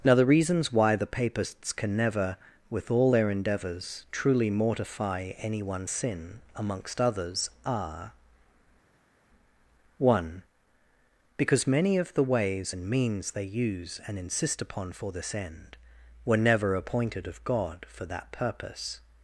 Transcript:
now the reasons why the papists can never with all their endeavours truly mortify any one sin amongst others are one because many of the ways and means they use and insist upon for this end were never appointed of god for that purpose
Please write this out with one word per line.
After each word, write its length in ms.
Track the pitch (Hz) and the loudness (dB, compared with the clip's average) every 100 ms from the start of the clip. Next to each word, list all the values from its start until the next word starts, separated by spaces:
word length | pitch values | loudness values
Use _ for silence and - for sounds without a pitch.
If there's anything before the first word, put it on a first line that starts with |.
now 120 | 139 | 6
the 100 | 123 | 6
reasons 480 | 127 156 160 175 151 | 8 6 6 0 2
why 220 | 113 110 | 4 4
the 120 | 104 101 | 4 0
papists 640 | - 120 - 92 - - | -2 -2 -2 -4 -6 -10
can 220 | - 107 | -4 -2
never 420 | 104 117 104 92 92 - _ _ | 0 0 0 -2 -4 -18 _ _
with 200 | 110 - | -8 0
all 220 | 120 131 | 4 6
their 200 | 120 107 | 6 2
endeavours 760 | 101 98 104 92 87 - - - | 0 0 -2 -4 -8 -10 -14 -12
truly 380 | - 139 127 110 | -2 2 4 2
mortify 800 | 101 113 107 104 - 104 92 95 - | 2 0 0 -6 -4 -4 -4 -8 -8
any 240 | 110 107 | -6 -4
one 260 | 98 92 | -4 -6
sin 560 | 92 - 131 87 82 104 - | -6 -4 -4 -6 -10 -16 -16
amongst 460 | - 104 98 - - | -6 -4 -4 -6 0
others 480 | 123 98 87 92 - - | 0 0 -6 -6 -8 -8
are 480 | 139 117 85 80 101 - _ _ _ _ _ _ _ _ _ _ _ _ _ _ _ _ _ _ | -4 -4 -4 -8 -12 -16 _ _ _ _ _ _ _ _ _ _ _ _ _ _ _ _ _ _
one 460 | 131 107 82 87 - _ _ _ _ _ _ _ _ - | 6 6 2 -12 -18 _ _ _ _ _ _ _ _ -4
because 320 | 143 131 - | 2 2 4
many 300 | 135 190 190 | 2 4 2
of 160 | 170 | 0
the 100 | - | 0
ways 500 | 131 123 101 95 92 | 2 2 2 -2 -6
and 160 | 92 90 | -6 -2
means 440 | 131 120 101 - | 0 0 -2 -4
they 120 | 104 | -6
use 580 | 98 107 120 92 85 - - | -6 -2 -2 -2 -8 -12 -8
and 120 | 101 | -8
insist 420 | 87 - 160 - | -6 -4 -4 -4
upon 320 | - - 92 | -6 -6 -8
for 180 | - 104 | -8 -8
this 220 | 87 - | -8 -8
end 440 | 104 90 78 - - - - - - - | -8 -8 -12 -18 -20 -20 -20 -20 -8 2
were 100 | 110 | 4
never 380 | 117 113 101 | 6 4 4
appointed 520 | 95 - 123 117 95 90 | 0 0 -2 -2 -4 -8
of 160 | - | -8
god 440 | - 123 87 90 - | -2 -2 -2 -6 -16
for 160 | - | -12
that 260 | 85 87 - | -8 -8 -10
purpose 720 | - 120 - - - - - - _ | -4 -4 -4 -12 -10 -12 -12 -18 _